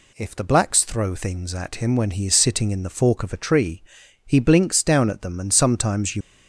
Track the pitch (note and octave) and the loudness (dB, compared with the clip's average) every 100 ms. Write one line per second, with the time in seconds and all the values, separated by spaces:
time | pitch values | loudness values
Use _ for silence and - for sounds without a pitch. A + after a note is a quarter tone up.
0 | _ - G#2 - G2 D3 - - - A#2 | _ -10 -10 -8 0 0 2 -2 -2 -2
1 | G2+ F2+ G2 F2+ F2 F2+ F2+ - A2+ B2 | -2 -2 -6 -6 -8 -8 -8 -4 -2 0
2 | G#2+ F#2 G2 - - - G#2+ F#2+ F#2 - | 0 -2 0 2 2 0 -2 -2 -6 0
3 | B2 A2+ F2+ G2 - D#3 F#2 E2 - - | 2 2 -4 -8 0 0 0 -6 -16 -20
4 | - _ - C#3 B2 E3 F#3 - - D3 | -20 _ 2 2 6 4 4 0 2 2
5 | A2+ G2 F#2 F2+ G2 - C3 A#2+ A2 G2+ | 2 -2 -8 -8 0 2 4 2 0 -2
6 | G2+ G#2 - _ | -2 -6 -10 _